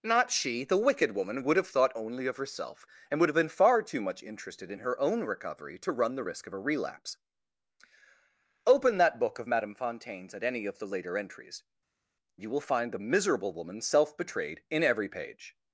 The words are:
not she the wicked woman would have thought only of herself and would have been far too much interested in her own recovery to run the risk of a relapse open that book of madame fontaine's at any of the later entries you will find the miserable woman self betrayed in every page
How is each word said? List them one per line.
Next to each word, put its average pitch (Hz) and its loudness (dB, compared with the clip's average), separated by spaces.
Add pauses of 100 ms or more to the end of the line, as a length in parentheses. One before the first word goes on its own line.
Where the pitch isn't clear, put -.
not 233 4
she 123 -2
the 190 2
wicked 165 4
woman 101 -2
would 143 4
have - 2
thought 131 4
only 117 -6
of 127 -2
herself - -8 (240)
and 147 0
would 165 6
have 143 -4
been 160 4
far 240 6
too 135 -4
much 92 -4
interested 98 -12
in 101 -8
her 123 -4
own 180 0
recovery 85 -8
to - -4
run 120 2
the 131 -4
risk 90 -8
of 90 -10
a 98 -6
relapse 117 -4 (1500)
open 254 6
that 165 6
book 120 0
of 113 -10
madame 107 -2
fontaine's 110 -8
at 101 -8
any 120 -2
of 98 -6
the 104 -6
later 92 -4
entries - -10 (760)
you 104 -12
will 135 -2
find 120 -2
the 104 -6
miserable 123 0
woman 85 -10
self 151 2
betrayed 82 -6
in 160 0
every 107 0
page - -12 (180)